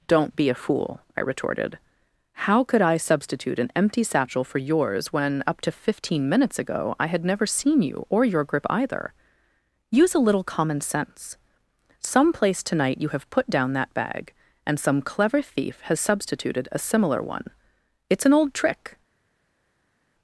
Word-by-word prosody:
"Don't 160 -4 +3
be 150 -3 +2
a 125 - +1
fool," - - -3
I - - -1
retorted. - - -4 0.6
"How 215 +6 +3
could 240 -3 +3
I 165 -3 +4
substitute 140 -6 -1
an 120 - -1
empty 210 +7 +2
satchel 130 - 0
for 135 - -5
yours 155 +4 -1
when 140 -2 0
up 165 - -2
to 170 - -1
fifteen 165 - -2
minutes 260 - +2
ago - - -3
I - - +2
had 170 +1 -2
never 195 +4 +1
seen 280 +6 +3
you 220 +1 -5
or 215 +6 +3
your 160 - +1
grip 145 -3 -2
either? 265 +3 -2 0.8
Use 340 +10 +6
a 290 -8 +4
little 200 -3 +3
common 155 -4 -2
sense. 145 - -5 0.6
Some 285 +7 +4
place 200 - 0
tonight 140 -6 0
you 150 - -1
have 145 -2 -6
put 260 0 0
down 135 -4 +1
that 130 -1 -2
bag, - - -6 0.3
and 150 -1 -1
some 140 -2 +1
clever 215 - +1
thief 135 - -6
has 165 -2 -1
substituted 200 -11 -2
a - - -3
similar 220 +9 +1
one. - - -8 0.6
It's - - +1
an 275 - +8
old 295 -2 +4
trick." 315 - -2
170 Hz, 170 wpm, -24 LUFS, 145-225 Hz, 0.8 s, an